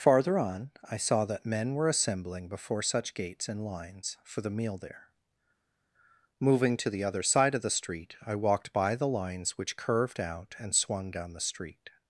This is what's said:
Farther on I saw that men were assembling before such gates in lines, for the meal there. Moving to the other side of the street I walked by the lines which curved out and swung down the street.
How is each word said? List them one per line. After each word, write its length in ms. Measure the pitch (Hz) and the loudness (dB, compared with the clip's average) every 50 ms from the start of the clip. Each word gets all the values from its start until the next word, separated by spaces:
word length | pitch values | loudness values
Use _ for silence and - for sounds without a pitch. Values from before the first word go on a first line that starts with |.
Farther 380 | - 151 131 131 135 175 190 190 | 10 8 8 8 6 4 2 2
on 320 | 127 95 92 95 123 139 _ - - | 2 0 -2 -6 -8 -10 _ -18 -10
I 140 | - 113 | -8 -6
saw 280 | 110 - - 123 110 107 | -4 2 2 4 4 2
that 200 | 104 107 - _ | 0 -4 -6 _
men 300 | 113 110 110 113 127 139 | -2 0 0 0 -2 0
were 120 | 147 156 | 0 0
assembling 640 | 160 147 - - - 101 92 90 90 90 90 90 87 | 2 2 2 2 0 0 -2 -4 -6 -8 -8 -8 -8
before 320 | 98 92 - - 113 104 | -10 -10 -4 -4 -4 -2
such 320 | 104 - - 120 113 - - | 0 0 0 0 -2 -2 -6
gates 340 | - 95 87 - _ - | -6 -6 -6 -6 _ -6
in 120 | - 107 104 | -6 -4 -4
lines, 580 | 107 107 95 85 82 90 95 95 - - - _ _ | -4 -4 -6 -6 -8 -10 -12 -10 -10 -10 -10 _ _
for 160 | - - - | -8 -6 -4
the 100 | 104 107 | -2 -2
meal 280 | 101 110 113 110 98 | -2 0 -2 -2 -4
there. 320 | 92 - - - - - _ _ _ _ _ _ _ _ _ _ _ _ _ _ _ _ _ _ _ _ _ _ _ _ _ _ _ | -6 -10 -12 -14 -16 -20 _ _ _ _ _ _ _ _ _ _ _ _ _ _ _ _ _ _ _ _ _ _ _ _ _ _ _
Moving 380 | 135 135 135 127 127 123 120 | 4 6 6 6 6 4 2
to 120 | 110 - 117 | 2 0 -2
the 140 | 101 95 101 | 0 0 -2
other 180 | 98 95 95 | -2 -2 0
side 320 | - - - 135 135 139 139 | 0 4 6 6 6 4 4
of 80 | 120 | 0
the 80 | 104 107 | 0 0
street 460 | - - - - 90 82 82 _ - - - | -2 -2 -4 -6 -8 -8 -10 _ -18 -14 -6
I 80 | 113 107 | -4 -4
walked 400 | 104 107 104 101 101 - - - | 0 4 4 4 2 0 -2 0
by 220 | 104 95 98 117 | 2 2 2 2
the 120 | 123 147 | 0 0
lines 440 | 139 131 104 92 92 92 90 87 - | 0 0 0 -2 -2 -4 -4 -4 -4
which 260 | - - 98 - - | -4 -4 -6 -6 -6
curved 420 | - - - 117 113 123 123 - - | -4 0 2 2 4 2 0 -2 -4
out 360 | 92 85 82 85 90 _ - | -4 -4 -4 -8 -10 _ -14
and 180 | - 117 101 - | -10 -6 0 0
swung 360 | - - - 107 95 95 95 | 0 2 2 -2 -4 -4 -6
down 220 | 90 92 87 87 85 | -6 -6 -8 -8 -8
the 140 | 80 - | -6 -6
street. 440 | - - - 92 78 80 _ _ - _ _ _ | -6 -6 -8 -10 -10 -10 _ _ -20 _ _ _